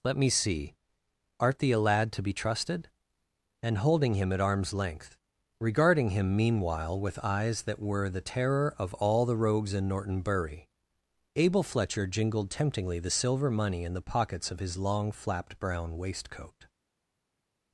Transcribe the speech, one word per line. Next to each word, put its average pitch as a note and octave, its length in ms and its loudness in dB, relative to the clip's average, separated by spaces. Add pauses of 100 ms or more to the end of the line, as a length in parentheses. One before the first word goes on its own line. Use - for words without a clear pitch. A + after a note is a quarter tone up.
Let C3+ 140 2
me C3+ 120 4
see; D#2+ 440 0 (640)
art B2+ 200 2
thee C3+ 140 2
a A2 60 4
lad G#2+ 340 4
to G2+ 100 -4
be G2 100 -2
trusted?" D#3+ 560 -4 (720)
And A2+ 160 0
holding C#3 380 4
him F#2+ 180 2
at F#2+ 80 0
arm's G2 320 2
length, F#2+ 420 -6 (440)
regarding C#3 500 4
him F#2+ 260 2
meanwhile F#2+ 640 2
with G2 240 -4
eyes G#2+ 400 -2
that - 160 -6
were G2+ 300 -2
the F#2 180 -6
terror C#3 520 0
of F#2 160 -4
all A2 320 2
the A#2+ 100 0
rogues G#2+ 380 2
in G2 120 0
Norton G2 340 -2
Bury, E2+ 460 -2 (680)
Abel F3+ 260 4
Fletcher G#2 460 -2
jingled G#2+ 420 0
temptingly F#2 500 -2
the F2 120 -4
silver C3 400 0
money G#2 320 0
in F2 100 -4
the F2+ 80 -4
pockets - 480 -2
of F2+ 100 -8
his F#2 160 -4
long G2+ 360 0
flapped - 480 -6
brown E2+ 380 -4
waistcoat. - 680 -10 (1080)